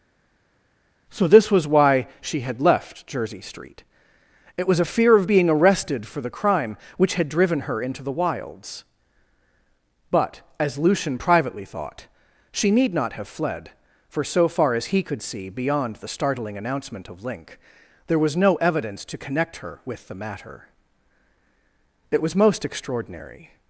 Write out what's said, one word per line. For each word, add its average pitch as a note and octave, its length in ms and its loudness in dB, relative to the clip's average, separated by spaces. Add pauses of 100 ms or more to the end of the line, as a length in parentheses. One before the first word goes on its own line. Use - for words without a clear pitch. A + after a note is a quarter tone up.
(1120)
So F#3 160 0
this G#3 240 8
was F3 160 2
why C#3+ 400 4 (140)
she D3 200 -6
had A#2+ 200 -8
left C#3+ 460 0
Jersey A2+ 340 -6
Street? - 420 -18 (720)
It F3+ 100 -2
was F3+ 140 4
a E3+ 40 4
fear A3+ 320 6
of F#3 120 2
being F3+ 240 4
arrested D#3 580 2
for C#3+ 140 -10
the A#2+ 80 -6
crime D3 460 -2 (220)
which F3+ 160 2
had E3 140 0
driven E3 340 0
her A2+ 200 -6
into C3 200 -6
the C3+ 100 -6
wilds. B2+ 720 -6 (1300)
But, D3 300 0 (180)
as C#3+ 200 -4
Lucian D#3+ 400 0
privately C3 480 0
thought, - 400 -12 (460)
she - 180 0
need A3+ 240 2
not B2+ 200 -2
have G#2+ 140 -10
fled, F2+ 440 -8 (360)
for D3 160 -4
so E3+ 240 2
far D3 260 2
as A#2 120 -2
he G3 160 0
could C3+ 200 -6
see F#2+ 280 -10
beyond B2+ 460 -4
the - 120 -16
startling B2 480 -4
announcement A2 540 -8
of F#2 140 -16
Link, G#2+ 340 -12 (500)
there E3 100 0
was D3+ 180 0
no F#3+ 200 4
evidence D3+ 480 -2
to - 140 -12
connect D#3 400 -6
her D#2 260 -14
with A#2 240 -12
the G#2+ 60 -12
matter. G2 520 -12 (1400)
It A2+ 120 0
was D#3+ 120 -4
most G3+ 300 2
extraordinary. G2 920 -10 (140)